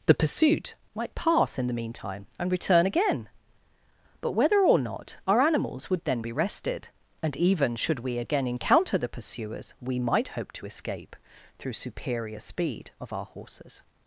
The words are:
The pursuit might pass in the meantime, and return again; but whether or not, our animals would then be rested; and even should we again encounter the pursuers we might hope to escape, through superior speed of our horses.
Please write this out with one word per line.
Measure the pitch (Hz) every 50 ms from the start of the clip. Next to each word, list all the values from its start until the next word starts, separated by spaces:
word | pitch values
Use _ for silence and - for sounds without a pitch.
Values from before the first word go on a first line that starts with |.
| _
The | - 151
pursuit | - - 151 - - 311 302 180 160 - - - _ _ _ _
might | 214 233 - _
pass | - - 330 330 285 143 - - -
in | 123
the | 123 120
meantime, | 117 117 113 117 - - 101 95 101 101 _ _ -
and | 175 180
return | 185 180 - - 185 170 170
again; | 196 214 330 427 415 - 123 107 - _ - _ _ _ _ _ _ _ _ _ _ _ _ _ _ _ _
but | - 151
whether | 135 202 254 339 415 403
or | 392 330 214 151
not, | 127 110 104 - - - - - -
our | - 202 240
animals | 214 - 330 220 139 - - 165 - -
would | 190 - _
then | 156 127 117
be | 113 117
rested; | 117 135 170 196 - - - 139 95 82 - - _ _ _ _ _ _
and | - 156 -
even | - 175 180 196 156 147 120 117
should | 117 - - 156 123
we | 117 131 123
again | 120 120 - 151 139 131
encounter | 123 123 123 - - 226 311 381 - -
the | 160 120
pursuers | 120 - - - - - - 110 107 113 - - - - _
we | 123 131 127 123
might | 123 120 135 208 269 -
hope | - 123 104 - -
to | - -
escape, | 101 - - - - 101 90 85 _ - - _ _ - - - - _ -
through | - 139
superior | 117 - - 123 - - - - 123 117 113 107 107 -
speed | - - - - 175 156 113 - - - _ _
of | 131 -
our | 110 98 101
horses. | - _ 98 104 - - - - - - - _ _ _ _ _